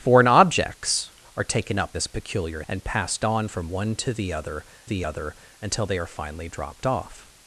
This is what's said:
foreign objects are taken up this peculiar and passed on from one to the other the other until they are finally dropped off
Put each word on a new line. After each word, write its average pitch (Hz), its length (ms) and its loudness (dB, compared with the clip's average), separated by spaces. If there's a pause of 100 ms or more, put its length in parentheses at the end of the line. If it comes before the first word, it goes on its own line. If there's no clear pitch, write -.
foreign 123 260 8
objects - 840 4 (260)
are 107 60 -2
taken 110 340 0
up 90 160 -2
this - 160 -4
peculiar 82 580 -4
and 95 160 -4
passed - 400 -2
on 110 240 0
from 85 220 -6
one 101 260 -2
to - 180 -4
the 98 200 -4
other 76 320 -6 (200)
the 92 200 -4
other 78 320 -6 (260)
until 107 240 -4
they 92 140 -2
are 85 80 -4
finally 80 420 -10
dropped 71 380 -8
off - 420 -4 (180)